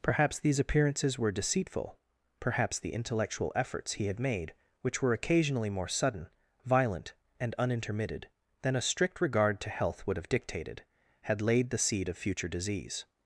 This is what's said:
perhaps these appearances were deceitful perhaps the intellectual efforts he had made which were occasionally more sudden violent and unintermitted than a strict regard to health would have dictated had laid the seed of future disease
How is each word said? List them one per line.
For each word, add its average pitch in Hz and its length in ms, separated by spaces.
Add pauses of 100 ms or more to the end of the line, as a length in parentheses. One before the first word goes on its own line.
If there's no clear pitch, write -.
perhaps - 380
these 143 200
appearances 143 600
were 110 120
deceitful - 680 (400)
perhaps 113 400
the - 140
intellectual 110 600
efforts - 380
he 104 140
had 101 120
made 113 340 (280)
which - 200
were 123 120
occasionally 139 560
more 95 180
sudden 104 400 (380)
violent 120 480 (260)
and 117 200
unintermitted 110 680 (360)
than 135 120
a 123 60
strict - 400
regard 107 400
to - 80
health - 360
would 95 120
have - 120
dictated - 540 (400)
had 107 180
laid 120 280
the 117 80
seed 92 320
of 87 80
future 92 300
disease 87 580 (200)